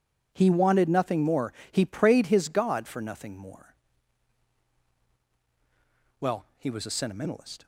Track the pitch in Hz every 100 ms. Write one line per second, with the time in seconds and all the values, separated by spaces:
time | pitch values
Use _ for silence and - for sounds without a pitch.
0 | _ _ _ - 190 175 190 190 170 180
1 | 180 170 151 160 117 - - - 185 -
2 | 214 247 175 202 156 196 233 120 110 123
3 | 110 101 110 95 95 - - _ _ _
4 | _ _ _ _ _ _ _ _ _ _
5 | _ _ _ _ _ _ _ _ _ _
6 | _ _ 135 110 _ _ 139 113 107 -
7 | 123 98 151 127 - -